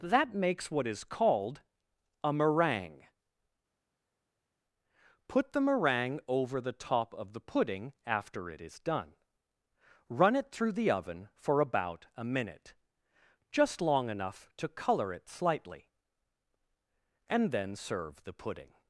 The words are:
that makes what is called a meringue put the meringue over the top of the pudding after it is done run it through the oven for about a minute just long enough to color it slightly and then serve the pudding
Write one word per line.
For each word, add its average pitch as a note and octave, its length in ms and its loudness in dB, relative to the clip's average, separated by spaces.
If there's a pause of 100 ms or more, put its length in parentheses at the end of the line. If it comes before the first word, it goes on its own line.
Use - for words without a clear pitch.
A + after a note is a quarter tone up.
that A#3 320 2
makes F#3 380 0
what C#3+ 160 2
is G#2+ 160 -4
called C3+ 580 0 (600)
a D3 100 2
meringue D3 720 2 (2250)
put C4+ 260 -2
the D4 80 -2
meringue D3+ 680 2
over C3 320 0
the B2 100 -4
top A#2 440 -2
of G2+ 180 -12
the A2+ 80 -10
pudding A#2 520 -2 (140)
after G#2 420 -4
it D#2+ 120 -12
is D#2+ 180 -16
done G#2+ 380 -6 (920)
run F3+ 280 6
it - 160 -2
through A3+ 200 0
the G3 200 2
oven F#2 420 -4
for C#3+ 240 2
about G2+ 480 0 (100)
a A#2+ 60 -10
minute A#2 520 -6 (760)
just - 300 2
long C#3 300 2
enough G2 380 -6 (100)
to D#3+ 100 -6
color C3 420 0
it F2 160 -10
slightly D3 640 -4 (1400)
and A3+ 240 0
then G2+ 260 -2
serve E2 480 -8
the F#2 100 -14
pudding D#2 400 -10 (140)